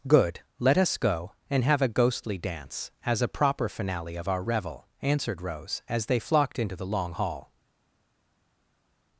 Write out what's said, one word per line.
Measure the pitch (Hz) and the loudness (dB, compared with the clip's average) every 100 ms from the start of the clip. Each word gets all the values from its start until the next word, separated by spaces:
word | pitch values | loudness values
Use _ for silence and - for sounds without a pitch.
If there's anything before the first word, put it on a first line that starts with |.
| 131 | 6
"Good, | 139 87 - _ _ | 6 6 -2 _ _
let | 123 151 | 4 4
us | 185 - | 2 2
go | 113 85 87 _ _ | 0 0 -6 _ _
and | 139 | 0
have | 123 143 | 2 2
a | 131 | 2
ghostly | 110 123 120 113 98 | 4 2 2 -6 -4
dance, | 95 80 67 - - _ | -4 -6 -10 -12 -12 _
as | - 117 | -4 0
a | 120 | -2
proper | - 143 - 113 | 2 0 2 -4
finale | - 98 87 82 | -2 -4 -4 -6
of | 85 87 | -6 -2
our | 92 | -2
revel," | 101 113 90 65 _ _ | 0 -2 -2 -10 _ _
answered | 139 147 - 87 | -2 -2 -2 -4
Rose | 90 78 76 - - | -6 -8 -8 -10 -4
as | 117 - | -4 0
they | 123 | -2
flocked | - 156 143 - | 2 2 2 -2
into | 104 | -4
the | 90 | -4
long | 95 101 87 | -4 -2 -2
hall. | 87 95 71 71 _ _ _ _ _ _ _ _ _ _ _ _ _ _ _ _ | -2 -4 -4 -12 _ _ _ _ _ _ _ _ _ _ _ _ _ _ _ _